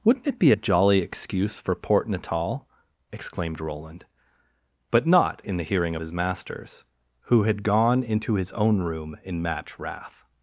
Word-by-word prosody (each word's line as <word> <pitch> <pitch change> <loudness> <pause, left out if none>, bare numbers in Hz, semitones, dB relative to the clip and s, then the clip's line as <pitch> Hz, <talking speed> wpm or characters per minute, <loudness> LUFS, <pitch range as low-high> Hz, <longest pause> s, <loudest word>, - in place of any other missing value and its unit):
"Wouldn't 245 +4 +3
it 265 -3 -2
be 160 - +7
a - - +8
jolly 100 -1 +4
excuse 95 +3 -4
for - - -1
Port - - +1
Natal!" 85 0 -3 0.4
exclaimed 80 -2 -6
Roland, 80 +2 -8 0.9
but 115 +6 +3
not 180 +1 +4
in 100 -4 -3
the 85 - -3
hearing 85 -1 -1
of 80 - -4
his 80 0 -8
masters, 90 0 -5 0.4
who 115 -4 +5
had 105 -1 0
gone 115 +5 +3
into 110 -1 -1
his 95 -2 -2
own 105 -2 +2
room 80 -3 -5
in 90 -3 -5
match 85 -1 -5
wrath. - - -10
95 Hz, 165 wpm, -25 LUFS, 85-110 Hz, 0.9 s, a